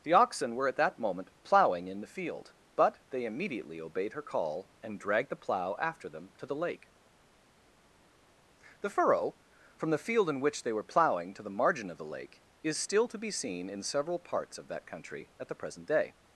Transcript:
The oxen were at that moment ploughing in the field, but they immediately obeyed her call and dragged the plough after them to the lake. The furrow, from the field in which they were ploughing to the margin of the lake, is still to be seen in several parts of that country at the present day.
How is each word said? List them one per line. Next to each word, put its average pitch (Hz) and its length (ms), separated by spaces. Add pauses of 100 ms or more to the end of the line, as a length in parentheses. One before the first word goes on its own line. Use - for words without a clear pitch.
The 151 100
oxen 175 420
were 135 120
at 127 100
that - 220
moment 95 320 (120)
ploughing 104 440
in 95 140
the 104 60
field, 143 480 (200)
but 175 240 (120)
they 127 140
immediately 110 540
obeyed 92 340
her 147 100
call 87 580
and 107 180
dragged 104 300
the 185 60
plough 98 440
after 160 300
them 87 300
to - 60
the 139 100
lake. 160 340 (1900)
The 202 80
furrow, 160 480 (400)
from 160 140
the 151 60
field 220 320
in 135 120
which 147 220
they 120 100
were 107 100
ploughing 104 520
to 113 80
the 104 60
margin 117 400
of 82 80
the 80 80
lake, 67 380 (200)
is 156 140
still 220 300
to 233 100
be 214 140
seen 90 380
in 101 140
several 151 360
parts - 380
of 71 100
that - 180
country - 540
at 127 80
the - 80
present 85 320
day. 147 260 (220)